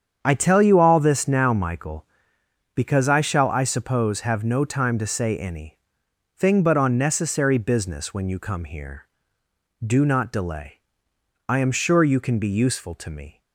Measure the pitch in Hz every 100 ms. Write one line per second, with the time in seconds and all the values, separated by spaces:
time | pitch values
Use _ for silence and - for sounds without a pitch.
0 | _ _ 143 143 175 190 208 190 165 165
1 | 147 139 - 135 131 107 85 82 78 78
2 | _ _ _ _ _ _ _ - 120 143
3 | 131 147 147 151 131 120 131 127 - 127
4 | 110 101 120 110 113 127 147 143 123 117
5 | 107 - 117 104 92 80 78 _ _ _
6 | _ _ _ _ 185 202 165 151 135 123
7 | 143 - 160 - 139 135 110 120 92 73
8 | - 101 95 92 - 90 78 78 69 71
9 | _ _ _ _ _ _ _ _ 110 127
10 | 143 131 120 110 90 76 73 _ _ _
11 | _ _ _ _ - 131 131 127 - 170
12 | 156 135 - 113 104 101 127 - 90 82
13 | - 76 71 _ _